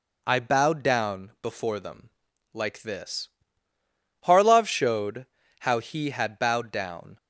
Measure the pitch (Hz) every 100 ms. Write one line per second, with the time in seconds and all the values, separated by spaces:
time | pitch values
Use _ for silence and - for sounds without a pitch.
0 | _ _ - 127 120 135 147 160 131 123
1 | 104 95 95 _ 117 - 117 104 90 -
2 | - _ _ _ _ 110 107 - 107 95
3 | - - - _ _ _ _ _ _ _
4 | _ _ - 180 208 226 208 - 123 110
5 | 104 113 131 _ _ _ - 120 - 156
6 | 147 123 110 107 120 120 113 107 92 85
7 | 98 101